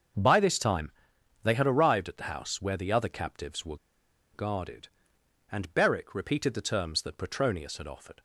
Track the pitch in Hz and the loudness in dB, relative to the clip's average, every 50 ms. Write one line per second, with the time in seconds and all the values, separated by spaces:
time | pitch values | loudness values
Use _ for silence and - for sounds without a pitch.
0 | _ _ _ 104 98 123 160 214 202 180 - - - 113 95 82 76 76 _ _ | _ _ _ 2 6 6 6 6 6 4 2 2 2 2 2 2 -2 -6 _ _
1 | _ _ _ _ _ _ _ _ - 110 113 120 139 139 127 139 165 156 120 101 | _ _ _ _ _ _ _ _ 0 0 2 4 4 4 4 6 6 6 4 2
2 | 87 - - - - - 80 67 - - - - 92 98 95 90 92 92 107 120 | 0 -6 -12 -10 -8 -8 -8 -8 -6 -8 -8 -4 -4 -4 -2 -2 -2 0 0 0
3 | - 90 - - 85 76 _ - 76 69 - - - 80 76 - _ _ _ _ | 0 -2 -4 -6 -6 -6 _ -10 -12 -10 -10 -10 -10 -10 -12 -12 _ _ _ _
4 | _ _ _ _ _ _ _ - 104 104 104 95 85 - - - - - _ _ | _ _ _ _ _ _ _ -4 -2 -2 -2 -2 -4 -6 -10 -16 -20 -20 _ _
5 | _ _ _ _ _ _ _ _ _ _ 101 104 92 80 _ 160 202 202 123 85 | _ _ _ _ _ _ _ _ _ _ -6 -6 -6 0 _ 4 4 4 2 0
6 | - - - 101 - - 143 151 - 135 107 107 - - 113 101 87 80 78 - | -4 -6 -6 -6 -2 -2 -2 0 0 -2 -2 -2 -4 -2 0 0 -2 0 -4 -4
7 | - - 78 - 95 - - - 139 127 98 82 73 69 - - 76 73 67 - | -4 -6 -8 -8 -8 -8 -2 0 0 0 0 -2 -6 -10 -10 -10 -10 -12 -12 -14
8 | - - - - | -16 -20 -20 -20